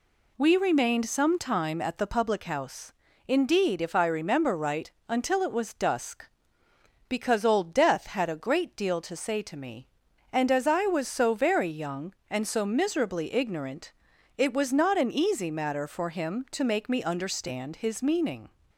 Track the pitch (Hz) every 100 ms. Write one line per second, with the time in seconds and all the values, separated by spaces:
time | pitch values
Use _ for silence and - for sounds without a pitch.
0 | _ _ _ - 294 370 381 294 233 240
1 | 220 - 294 349 - 196 156 160 160 -
2 | 202 240 220 202 - 147 135 - - _
3 | _ _ - 269 254 349 370 175 165 190
4 | 170 160 165 277 294 175 151 151 - _
5 | - 233 - 381 359 220 220 - 175 123
6 | - - - _ _ _ _ _ _ _
7 | _ 254 - 220 226 214 170 202 320 156
8 | - 208 170 160 214 320 349 - 196 170
9 | - 170 - 214 - 147 127 113 - _
10 | _ _ _ 254 254 262 277 330 415 330
11 | 254 - 233 214 285 370 185 156 147 139
12 | 170 _ _ 208 214 226 202 240 403 320
13 | 208 180 156 247 247 165 135 139 - _
14 | _ _ _ - 277 262 277 269 349 381
15 | 240 143 370 202 170 156 151 147 147 -
16 | 170 170 160 214 262 - 262 214 214 254
17 | 165 175 190 - - 127 131 165 220 220
18 | 269 339 285 120 107 _ _